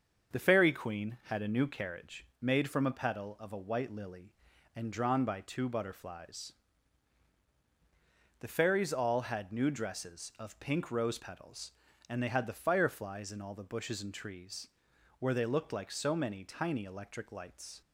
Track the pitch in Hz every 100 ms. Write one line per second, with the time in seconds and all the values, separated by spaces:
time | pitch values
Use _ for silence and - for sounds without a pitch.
0 | _ _ _ 123 - 190 170 139 117 104
1 | 107 120 - 110 104 113 143 - 95 85
2 | - - - _ 123 135 143 143 135 127
3 | 127 101 101 104 107 104 95 117 131 107
4 | 98 90 92 _ - _ _ 113 113 104
5 | 123 131 120 95 - - 127 117 98 -
6 | 92 85 82 - - _ _ _ _ _
7 | _ _ _ _ _ _ _ _ _ _
8 | _ _ _ _ 123 - 170 196 175 135
9 | 120 120 117 110 95 110 139 131 107 92
10 | 90 85 - - 107 - - 156 - 117
11 | 117 117 - 90 - - - _ _ _
12 | - 120 120 127 113 107 - 185 170 -
13 | 101 101 101 104 98 101 98 117 - 104
14 | 101 - 107 92 92 - - _ _ _
15 | _ _ 131 123 117 143 - 104 95 -
16 | 143 165 127 98 92 - 170 135 98 95
17 | 101 - - 98 90 - - - _